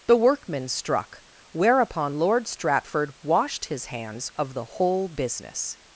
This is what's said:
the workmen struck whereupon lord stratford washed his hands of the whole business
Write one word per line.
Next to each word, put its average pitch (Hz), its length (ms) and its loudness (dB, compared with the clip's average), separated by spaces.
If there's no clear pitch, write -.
the 240 100 8
workmen 220 500 2
struck - 560 -4
whereupon 175 640 2
lord 208 320 2
stratford 147 720 -2
washed 190 440 0
his 131 200 -6
hands 113 500 -10
of 135 180 -4
the 120 120 -6
whole 185 420 -2
business - 680 -6